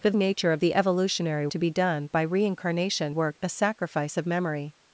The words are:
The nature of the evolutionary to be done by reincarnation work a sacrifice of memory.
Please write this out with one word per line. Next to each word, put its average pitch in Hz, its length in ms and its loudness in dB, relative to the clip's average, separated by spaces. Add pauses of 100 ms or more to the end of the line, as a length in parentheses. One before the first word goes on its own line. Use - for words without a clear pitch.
The 208 140 2
nature 190 380 2
of 151 80 0
the 175 120 4
evolutionary 180 760 0
to 165 80 -6
be 165 120 2
done 160 380 0
by 160 140 0
reincarnation 175 920 0
work 151 300 -2
a 185 80 -4
sacrifice 165 680 -2
of 160 80 -2
memory. 156 500 -2 (180)